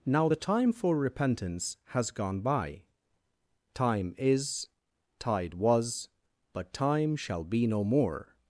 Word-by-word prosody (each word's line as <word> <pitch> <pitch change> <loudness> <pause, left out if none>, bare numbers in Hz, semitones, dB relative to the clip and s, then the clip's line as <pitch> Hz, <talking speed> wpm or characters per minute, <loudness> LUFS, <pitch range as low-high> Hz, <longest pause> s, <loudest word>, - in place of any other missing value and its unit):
Now 155 +4 +4
the 160 0 +4
time 230 +8 +2
for 185 -8 +1
repentance 115 - -1
has 120 -4 -2
gone 95 -2 -4
by. - - -1 0.9
Time 105 -8 0
is, 135 0 +1 0.5
tide 90 -5 -2
was, 115 +4 +2 0.4
but 90 0 -9
time 150 +2 +1
shall 85 - -5
be 115 +8 +1
no 105 -2 +1
more! 130 +5 +1
120 Hz, 125 wpm, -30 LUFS, 100-145 Hz, 0.9 s, Now